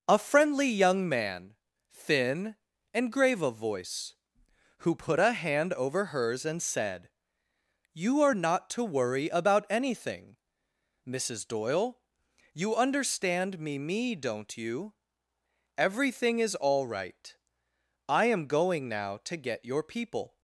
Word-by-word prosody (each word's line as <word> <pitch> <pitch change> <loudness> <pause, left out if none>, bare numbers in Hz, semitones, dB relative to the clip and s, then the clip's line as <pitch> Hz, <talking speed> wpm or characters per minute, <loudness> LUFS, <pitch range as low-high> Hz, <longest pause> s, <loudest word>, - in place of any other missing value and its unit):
A - - +8
friendly 285 +5 +5
young 190 -5 +4
man, 100 - -3 0.3
thin, 155 - 0 0.4
and 235 +2 0
grave 260 0 +4
of 120 - 0
voice, 110 -5 -5 0.6
who 170 -1 +1
put - - -2
a 235 - +6
hand 165 -3 0
over 180 +9 -1
hers 120 -2 -2
and 160 +2 -3
said: 90 -4 -3 0.8
"You 240 - +1
are 280 -1 +6
not 180 -3 0
to 240 0 -2
worry 135 - 0
about 200 +4 +4
anything, 235 +1 -3 0.7
Missus 125 -4 -4
Doyle. 210 - -1 0.5
You 200 +8 -1
understand 195 -8 +1
me 150 -3 -6
me, 215 - -2
don't 105 - -6
you? 120 - -7 0.9
Everything 240 +1 +2
is 220 -5 +1
all 140 -4 +2
right. 115 - -9 0.7
I 215 - +4
am 210 -11 +1
going 150 0 +1
now 100 -3 -5
to 175 - -5
get 140 -8 -6
your 140 +5 -2
people." 235 +5 -7
175 Hz, 130 wpm, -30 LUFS, -, 0.9 s, A